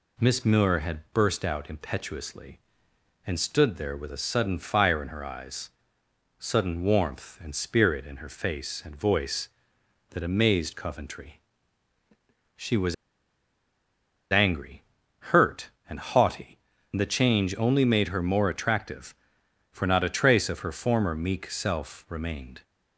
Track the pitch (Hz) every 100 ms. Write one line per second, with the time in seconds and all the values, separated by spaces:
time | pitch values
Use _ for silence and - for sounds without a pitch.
0 | _ - 117 117 110 107 98 85 80 78
1 | - 113 104 - 90 76 - 76 - 98
2 | - 76 - 71 69 - _ _ _ _
3 | _ _ - 87 - 147 143 80 73 71
4 | 73 71 - 120 104 85 - 104 95 78
5 | 67 76 71 64 65 - - _ _ _
6 | _ _ _ _ - 117 92 85 92 104
7 | 80 64 - - 78 73 - 117 101 71
8 | 73 69 78 - 95 73 - - - 76
9 | 104 87 67 - - _ _ _ _ _
10 | _ 87 85 95 113 92 78 - 82 78
11 | 73 - 71 - _ _ _ _ _ _
12 | _ _ _ _ _ _ - 110 90 82
13 | _ _ _ _ _ _ _ _ _ _
14 | _ _ _ 98 101 78 67 - _ _
15 | _ _ - 170 139 - - _ - 76
16 | - - 95 - - _ _ _ _ 98
17 | 101 - 127 110 95 98 113 139 127 107
18 | 92 92 90 98 98 82 - 107 - 73
19 | - _ _ _ _ _ _ - 92 92
20 | 87 - 135 113 - 85 85 - 123 117
21 | 95 80 87 95 - - 104 82 71 -
22 | _ 82 82 76 65 64 _ _ _